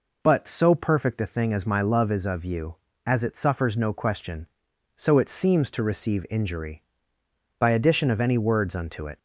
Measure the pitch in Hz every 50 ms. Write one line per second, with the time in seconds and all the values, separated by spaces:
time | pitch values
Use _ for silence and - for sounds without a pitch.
0 | _ _ _ _ _ 156 147 - - - - - 165 170 170 - - - 156 147
1 | - 127 - - 110 - _ 120 117 113 107 101 90 107 101 101 101 104 117 117
2 | 117 104 107 98 87 101 92 85 82 90 87 82 78 78 80 _ _ _ _ _
3 | _ - 131 117 120 113 - - - 147 135 - 131 120 104 117 113 107 104 -
4 | - 113 104 - - - 85 80 80 _ _ _ _ _ _ _ _ _ _ -
5 | - - 151 135 117 - - - - 190 185 165 139 - - - 110 107 101 -
6 | - 113 104 98 87 - 110 110 107 92 90 82 80 78 78 78 _ _ _ _
7 | _ _ _ _ _ _ _ _ _ _ _ _ 120 117 117 113 117 156 160 -
8 | 156 131 113 101 120 123 127 117 104 113 113 107 104 90 - 90 85 82 - -
9 | 76 73 73 _